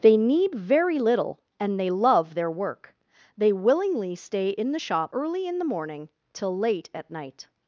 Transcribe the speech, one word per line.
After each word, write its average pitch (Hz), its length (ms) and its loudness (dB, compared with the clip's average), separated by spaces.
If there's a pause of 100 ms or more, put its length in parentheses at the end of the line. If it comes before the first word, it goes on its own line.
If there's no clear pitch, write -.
They 220 160 8
need 311 380 2
very 294 420 0
little, 233 420 0 (200)
and 202 200 -2
they 185 120 0
love 185 420 2
their 170 160 -4
work. 165 460 -8 (420)
They 214 160 4
willingly 226 640 0
stay 196 340 -4
in 220 220 -4
the 311 80 -4
shop 165 360 -4
early 339 360 -4
in 349 100 -4
the 359 60 -4
morning 156 460 -6 (240)
till 185 220 -4
late 202 380 -2
at 160 160 -12
night." 151 380 -12 (200)